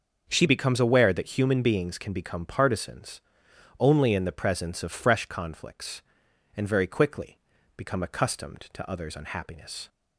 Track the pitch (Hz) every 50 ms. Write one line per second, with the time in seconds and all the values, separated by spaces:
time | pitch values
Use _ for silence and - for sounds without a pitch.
0 | _ _ _ _ _ _ - - 175 151 135 - - 135 127 117 123 117 123 127
1 | 117 98 90 87 82 - - - 131 131 135 127 120 120 107 95 87 87 85 -
2 | - 107 92 90 87 - - 87 87 - - - 135 135 113 - - - 58 69
3 | - - - - _ _ _ _ _ _ _ - - - _ _ 120 135 151 147
4 | 139 120 104 95 92 90 - - - 104 92 - 87 85 85 - - 85 - -
5 | - 123 113 - - _ - - 87 82 76 - - - - _ - - - -
6 | _ _ _ _ _ _ _ _ _ _ _ - 104 95 107 98 92 90 - -
7 | 151 143 - - - - _ _ _ _ _ _ _ _ _ - 101 - - 95
8 | 87 - - - 135 123 - - - 73 - - - - - - - - 95 87
9 | 82 78 - 73 76 - - 90 76 - 85 80 - - - - - - _ _
10 | _ _ _